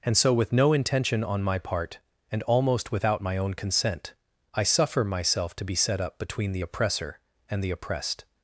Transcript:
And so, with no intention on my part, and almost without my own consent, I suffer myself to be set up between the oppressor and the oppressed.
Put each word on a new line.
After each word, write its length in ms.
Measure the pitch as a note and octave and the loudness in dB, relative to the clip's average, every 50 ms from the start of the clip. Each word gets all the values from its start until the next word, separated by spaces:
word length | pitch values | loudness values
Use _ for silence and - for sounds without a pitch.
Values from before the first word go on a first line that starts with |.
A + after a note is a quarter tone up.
| - | 0
And 140 | B2+ A2+ | 2 2
so, 160 | - - C3+ B2 | 4 4 4 4
with 180 | A#2 A2 - | 4 2 2
no 220 | A#2+ B2 C3+ D3 D#3 | 4 4 4 4 4
intention 500 | C#3+ B2+ - - C3+ A#2+ - A#2+ A2 A2 | 2 0 0 0 0 0 0 0 0 0
on 200 | F2 G2+ G2 G2 | -2 -2 0 0
my 160 | G2 F#2+ F#2 | 0 -2 -2
part, 400 | - - F#2 F2 E2+ - - - _ _ _ _ _ _ | -2 -4 -4 -4 -4 -6 -10 -20 _ _ _ _ _ _
and 120 | - A2 | -6 -4
almost 480 | - - A#2 B2+ C3+ C3 B2+ A#2 - - | 2 4 4 4 4 4 2 0 0 -2
without 320 | A#2 G2 - A2 G#2+ - | -2 0 2 2 0 0
my 160 | G2+ F#2+ F#2 | 0 -2 0
own 160 | F#2+ F#2+ G2 F#2 | 0 0 -2 -2
consent, 600 | - - G2 - - - A2+ F2+ - - - - _ _ _ _ _ _ _ - | -4 -4 -2 0 0 0 0 -4 -4 -10 -16 -18 _ _ _ _ _ _ _ -2
I 100 | - - | -2 0
suffer 400 | - - - D#3+ - - C3 A2 | 2 2 2 2 2 2 0 0
myself 520 | G2+ F#2+ F2+ F2 - - G2+ F2 E2+ - | 0 0 -2 0 0 0 0 -2 -4 -6
to 100 | - G2+ | -8 -6
be 100 | F#2+ F#2+ | -4 -2
set 240 | - - - G2+ F#2 | -2 0 0 0 -2
up 200 | F#2 - _ _ | -2 -6 _ _
between 320 | G#2 - - - G#2 G2 | -10 -6 -4 -4 -2 -2
the 120 | F#2+ F#2 | -2 -4
oppressor 580 | F2 - - - A#2 G2+ - - E2 D2 - - _ _ _ _ _ _ | -4 -6 -2 -2 0 0 0 -4 -6 -8 -10 -16 _ _ _ _ _ _
and 140 | G#2+ G2+ F#2+ | -4 -2 -2
the 80 | F#2 | -2
oppressed. 540 | F2 - - - F#2 C#2+ - - - - - _ _ _ | -4 -4 -4 -6 -6 -4 -4 -6 -8 -8 -12 _ _ _